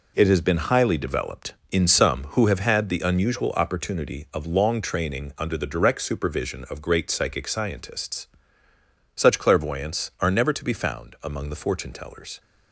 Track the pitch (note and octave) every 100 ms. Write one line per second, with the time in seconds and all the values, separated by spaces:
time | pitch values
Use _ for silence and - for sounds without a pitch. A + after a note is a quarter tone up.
0 | _ - G2 F#2 D#2+ E2 - B2+ A#2+ D#2+
1 | C#2 C2+ G1+ - - - _ F#2+ F2 -
2 | G2 B1+ C#2 - G#2+ F#2+ A2 G#2+ G#2 F2
3 | F2+ F2+ G#2+ A#2+ A#2+ - F2 F2 - F2+
4 | D2 C#2+ - D#2+ D#2+ F2+ G#2+ A#2 - F2
5 | D#2+ C2+ C#2+ - D#2+ D#2+ C#2+ E2 G#2+ C3
6 | - A2 F2+ C#2+ B1 C2 C2 D2 D#2 E2+
7 | - - C#2+ - D2+ - G#2 B1 - -
8 | - - - _ _ _ _ _ _ _
9 | _ - B2+ - - F#2 D2+ C#2 D2+ D#2+
10 | - _ F#2 G2 C3+ C#3 C3 A#2 D#2 A1
11 | A#1 - D2 D2 D2 C#2+ - F#2 C2+ C2+
12 | - - - - _ _ _